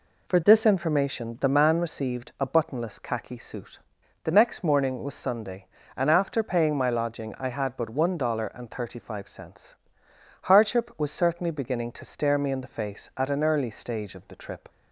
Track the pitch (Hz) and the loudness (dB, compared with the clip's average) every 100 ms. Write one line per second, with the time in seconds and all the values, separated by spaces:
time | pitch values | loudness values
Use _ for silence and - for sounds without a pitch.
0 | _ _ _ 180 180 214 220 190 165 151 | _ _ _ 2 8 8 8 4 2 0
1 | 139 - 117 117 131 143 156 165 170 - | 0 -2 -6 -2 2 4 4 4 0 -2
2 | 131 123 - _ 139 165 - 127 113 - | -2 -4 -8 _ 2 2 0 -6 -6 -8
3 | - 123 - 123 - 104 - - _ _ | -6 -6 -6 -10 -8 -10 -12 -20 _ _
4 | _ _ - 180 233 - 170 143 135 127 | _ _ 2 4 4 0 2 2 2 -4
5 | 113 - 139 120 98 95 _ _ - - | -4 -4 -2 -4 -6 -10 _ _ -18 -4
6 | 139 165 196 233 220 180 156 147 127 117 | 2 2 2 -4 0 2 2 2 0 0
7 | 113 113 110 - 131 131 135 120 113 120 | -2 -6 -10 -6 -6 -2 -4 -2 -4 0
8 | 175 175 123 110 110 - 123 - 117 117 | 0 0 -2 -2 -4 -6 -10 -6 -6 -8
9 | - 104 98 - 87 95 - - _ _ | -8 -8 -8 -10 -10 -12 -14 -16 _ _
10 | _ _ - - - 196 220 247 226 - | _ _ -20 -18 4 6 6 0 -4 -4
11 | 147 - 170 160 175 156 120 120 117 - | -2 2 0 0 -4 -4 -4 -2 -4 -6
12 | - - 147 143 143 135 127 - 107 101 | -6 -2 0 2 0 -2 -6 -6 -4 -4
13 | - - 135 143 156 151 123 - - 113 | -8 -4 -2 0 2 0 0 -2 -2 -4
14 | 104 92 - 95 - 92 - _ _ | -6 -10 -14 -14 -10 -10 -12 _ _